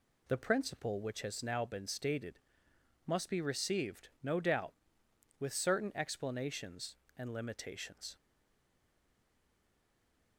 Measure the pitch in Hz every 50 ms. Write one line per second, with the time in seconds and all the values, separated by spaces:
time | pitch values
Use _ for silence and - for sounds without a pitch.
0 | _ _ _ _ _ - 135 127 - - 220 269 269 - - - - 117 104 101
1 | 107 110 110 - - 104 - - 120 117 120 120 117 117 - 98 98 - - -
2 | - 139 151 143 107 87 - - _ _ _ _ _ _ _ _ _ _ _ _
3 | _ - 160 180 - - 196 180 156 143 123 - - - 196 196 143 101 90 -
4 | - - _ _ - 139 156 180 170 175 156 120 92 - _ _ _ _ _ _
5 | _ _ _ _ - _ - _ 139 139 - - - 180 185 208 214 202 - -
6 | 156 - - - - 135 123 123 131 143 - - - 92 87 90 - - - _
7 | _ - _ - 123 123 113 113 113 117 110 - - - - - - - - -
8 | - - - _ _ _ _ _ _ _ _ _ _ _ _ _ _ _ _ _
9 | _ _ _ _ _ _ _ _ _ _ _ _ _ _ _ _ _ _ _ _
10 | _ _ _ _ _ _ _